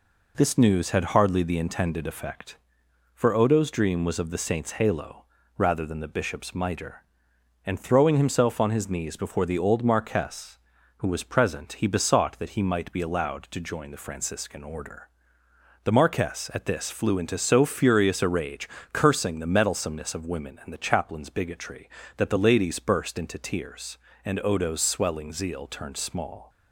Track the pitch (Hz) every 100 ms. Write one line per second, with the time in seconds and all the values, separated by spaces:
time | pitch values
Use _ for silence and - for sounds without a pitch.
0 | _ _ _ - 143 - 117 92 85 98
1 | 87 110 101 90 85 85 85 - 87 80
2 | 78 - 73 - - - _ _ _ _
3 | _ _ 120 107 120 151 151 - 101 87
4 | 85 - 82 85 - 82 - - 110 82
5 | - - _ _ _ - 90 82 78 78
6 | 78 90 - 71 - 92 90 82 - -
7 | _ _ _ _ _ _ - 95 - 127
8 | 156 147 143 - 120 - 107 110 92 90
9 | 78 - 98 - 87 87 95 117 120 113
10 | - 104 - - - - _ _ _ _
11 | 98 87 - - 113 78 71 - 107 101
12 | - 127 78 - 82 - 98 85 82 90
13 | 82 87 76 71 - 92 82 85 71 71
14 | - 69 - - - 76 73 80 71 -
15 | - _ _ _ _ _ _ _ - 113
16 | 165 - 95 - - 90 - 85 - -
17 | 110 95 82 90 - 123 143 - 131 110
18 | 98 92 92 87 71 71 - - - -
19 | 151 - 92 80 82 101 104 85 - 78
20 | 76 85 82 85 71 67 - 80 - 107
21 | - 80 71 - 87 82 - - - -
22 | - - 101 95 107 120 90 - - 87
23 | - - 82 80 - 92 69 - - -
24 | _ _ 98 98 101 98 87 80 - -
25 | 92 78 76 78 95 67 71 - 71 69
26 | - 92 73 104 - _ _